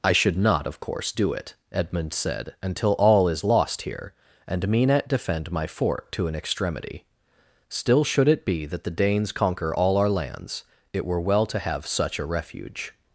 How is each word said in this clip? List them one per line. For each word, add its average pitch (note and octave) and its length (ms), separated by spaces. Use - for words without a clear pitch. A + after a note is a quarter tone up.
"I F#2+ 100
should F2+ 240
not, F#2+ 280
of - 140
course, - 320
do G2 220
it," - 200
Edmund E2+ 420
said, - 500
"until F#2+ 300
all G2+ 340
is D#2+ 160
lost G2+ 400
here, - 300
and F#2 200
mean A#2 220
at C#3 200
defend E2 440
my D#2 140
fort - 480
to F2 140
an D#2 80
extremity; - 680
still C#3 360
should C3+ 240
it - 180
be D#2+ 220
that E2 160
the F2 80
Danes G2+ 400
conquer F2+ 420
all F#2+ 240
our G2+ 140
lands, E2+ 540
it F#2+ 140
were F2 140
well G2+ 260
to - 120
have D#2 280
such - 320
a D2 80
refuge." - 680